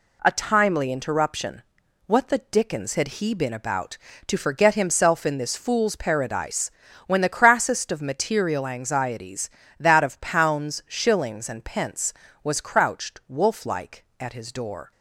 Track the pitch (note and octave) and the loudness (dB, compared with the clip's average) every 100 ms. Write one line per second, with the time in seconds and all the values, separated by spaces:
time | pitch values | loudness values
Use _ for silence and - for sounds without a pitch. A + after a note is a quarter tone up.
0 | _ _ - - - G#3+ G#3 E3 C3 B2+ | _ _ 0 0 0 2 4 2 -2 -4
1 | C#3+ D#3 D3+ - G#2+ C2+ _ _ _ _ | -2 0 0 -2 -8 -10 _ _ _ _
2 | - A#3 - C#4 _ G#3 A3 B2 F#2 - | 0 0 2 -4 _ 0 0 -6 -4 -4
3 | C#3 - G#3 G#3 C3 A2+ A2+ F#2+ - - | -4 -4 -6 -2 -4 -4 -4 -4 -6 -16
4 | - - - G3 D#3 C#3 G#3 G#3 F#3 - | -20 -18 -6 -4 -4 4 4 4 -2 4
5 | F3 E3 D#3 C#3 A#2+ - - A#3+ G#3+ - | 4 4 -2 -4 -6 -6 -2 0 -2 -4
6 | F#3 D3+ B2 G2+ D2+ - - _ - - | -2 -2 0 -4 -6 -6 -8 _ -20 -20
7 | - F#3+ F#3 - A#3 A#3+ - A#3+ - D#3+ | -2 0 0 6 6 8 2 -2 -4 -6
8 | C#3+ C3+ - A3 F3+ D3 C3+ B2 B2+ C#3+ | -4 -6 -2 0 0 -2 -4 -8 -2 0
9 | C3 A2 F#2 F#2+ - _ - _ D#3 D#3 | 0 -4 -10 -10 -10 _ -20 _ 6 6
10 | C#3+ - - E3+ D#3+ D3+ D3 - _ - | 4 -4 -4 2 2 2 -4 -8 _ -2
11 | A#3+ G3+ B2 G#2+ A2+ A2+ - A3 C3+ - | 2 2 0 -8 -10 -12 -8 -6 -6 -4
12 | - - - _ D3 D3 - A3 D3 - | -8 -8 -20 _ -4 -4 2 2 2 0
13 | - - _ C3 G#3 A3 A#2 F#2+ F2 - | -12 -12 _ 0 0 0 -6 -6 -6 -20
14 | _ _ B2 B2 A2+ C3 A2+ F2+ - _ | _ _ -10 -10 -12 -8 -8 -8 -12 _